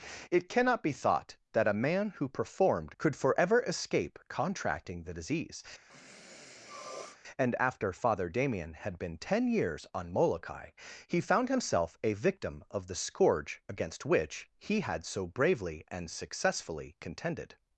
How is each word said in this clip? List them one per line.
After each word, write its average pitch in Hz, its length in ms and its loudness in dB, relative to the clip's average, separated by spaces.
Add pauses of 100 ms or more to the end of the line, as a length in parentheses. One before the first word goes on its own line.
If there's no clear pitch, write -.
(300)
It 180 180 2
cannot 254 320 4
be 151 120 0
thought - 440 2 (160)
that 107 140 6
a 104 100 4
man 180 400 0
who 143 100 0
performed 113 680 2
could 151 180 2
forever 170 460 4
escape - 560 -2 (120)
contracting 90 760 -2
the 85 100 -8
disease, 120 500 -4 (1800)
and 123 160 2
after 123 360 0
Father 95 380 0
Damien 92 460 -2
had 87 240 -8
been 82 180 -6
ten 240 300 0
years 123 480 0
on 87 180 -6
Molokai 107 600 0 (340)
he 175 140 2
found 214 280 2
himself 101 540 0
a 110 100 2
victim 101 560 -2
of 98 160 -4
the 92 100 -8
scourge - 720 2
against 92 380 -6
which 127 540 0
he 208 220 0
had 85 260 -4
so 98 180 -4
bravely 90 640 0
and 87 220 -8
successfully 80 920 -4
contended. 90 540 -8 (240)